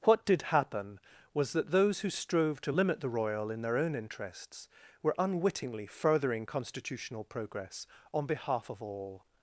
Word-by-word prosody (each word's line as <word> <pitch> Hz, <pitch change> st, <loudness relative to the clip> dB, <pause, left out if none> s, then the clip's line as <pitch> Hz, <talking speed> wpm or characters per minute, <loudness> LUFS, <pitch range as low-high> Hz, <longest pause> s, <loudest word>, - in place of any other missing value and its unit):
What 225 Hz, 0 st, +7 dB
did 190 Hz, -3 st, +5 dB
happen 105 Hz, -, +1 dB, 0.3 s
was 145 Hz, -3 st, +1 dB
that 160 Hz, -, 0 dB
those 195 Hz, +1 st, +6 dB
who 205 Hz, -, -1 dB
strove 160 Hz, -4 st, +2 dB
to 145 Hz, -, -1 dB
limit 180 Hz, +3 st, +3 dB
the 135 Hz, -, -2 dB
royal 110 Hz, -2 st, -1 dB
in 110 Hz, +1 st, -5 dB
their 115 Hz, +1 st, +1 dB
own 160 Hz, -1 st, +1 dB
interests 110 Hz, -1 st, -9 dB, 0.3 s
were 155 Hz, -, +3 dB
unwittingly 170 Hz, -, 0 dB
furthering 135 Hz, -5 st, +2 dB
constitutional 125 Hz, -4 st, -6 dB
progress 105 Hz, -4 st, -7 dB, 0.3 s
on 150 Hz, -1 st, 0 dB
behalf 140 Hz, -6 st, -1 dB
of 105 Hz, -, -9 dB
all. 100 Hz, -2 st, -9 dB
135 Hz, 160 wpm, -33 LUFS, 110-160 Hz, 0.3 s, What